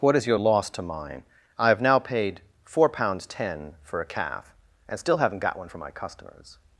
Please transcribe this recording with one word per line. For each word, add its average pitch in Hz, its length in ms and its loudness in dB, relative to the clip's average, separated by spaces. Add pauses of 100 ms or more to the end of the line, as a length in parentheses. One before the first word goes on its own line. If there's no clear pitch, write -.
What 139 140 4
is 120 100 2
your 113 140 2
loss 104 340 2
to - 100 -10
mine? 78 420 -10 (360)
I 113 80 2
have 110 140 6
now 131 180 6
paid 107 420 -4 (220)
four 160 260 4
pounds 98 380 -2
ten 78 460 -8 (100)
for - 180 -6
a 80 40 -6
calf, 73 400 -8 (440)
and 107 80 -8
still 165 200 0
haven't 107 240 0
got 95 180 -4
one 90 80 -12
for 85 140 -16
my 73 120 -12
customers. - 680 -16 (220)